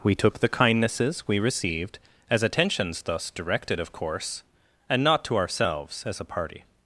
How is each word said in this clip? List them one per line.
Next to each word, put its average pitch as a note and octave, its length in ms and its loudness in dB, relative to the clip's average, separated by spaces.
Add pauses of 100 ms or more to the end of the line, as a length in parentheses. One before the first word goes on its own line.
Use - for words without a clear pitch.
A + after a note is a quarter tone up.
We G2+ 120 4
took - 240 4
the A#2+ 100 2
kindnesses A#2 760 2
we G#2 120 2
received F2+ 600 -2 (300)
as A2 140 4
attentions A2 580 0
thus - 280 -6
directed, F2+ 500 -4
of E2 120 -6
course, - 520 -8 (460)
and C3 140 2
not D#3 220 2
to A#2 120 0
ourselves F2 680 -2
as G#2 140 -6
a - 60 -8
party. - 380 -8 (220)